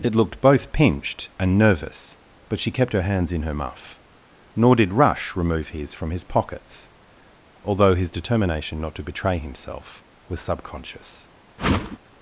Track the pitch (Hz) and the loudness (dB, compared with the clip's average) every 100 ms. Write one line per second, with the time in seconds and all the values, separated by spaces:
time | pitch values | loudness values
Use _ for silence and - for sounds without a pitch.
0 | 123 110 101 - 135 147 - - 139 69 | 2 2 2 4 4 4 2 4 4 2
1 | - - - - 92 95 110 85 - - | -6 -10 -12 -2 2 6 4 4 -2 -8
2 | - - _ _ _ 104 - 113 123 101 | -10 -12 _ _ _ -4 -4 0 0 0
3 | 90 98 82 87 78 73 67 - - - | 0 0 0 -2 -4 -4 -6 -10 -20 -20
4 | _ _ _ _ _ - 120 117 98 104 | _ _ _ _ _ 4 6 6 4 4
5 | 139 - - 92 85 82 76 78 71 - | 2 2 -6 -2 0 0 -4 -10 -10 -8
6 | 80 87 - 120 - - - - - _ | -6 -6 -2 -2 -2 -12 -14 -18 -18 _
7 | _ _ _ _ _ _ 92 98 98 90 | _ _ _ _ _ _ -4 4 6 6
8 | 87 87 - 117 92 78 - 78 78 - | 0 -4 -2 0 2 -2 -4 -6 -8 -8
9 | 71 - 98 85 69 62 - 64 - - | -10 -4 -2 -2 -6 -12 -12 -14 -16 -20
10 | _ _ - 87 - 82 - - - - | _ _ -10 -8 -4 -6 -6 -14 -14 -14
11 | - - - - _ - - - - - | -14 -14 -16 -20 _ -4 0 0 -2 -16
12 | _ _ | _ _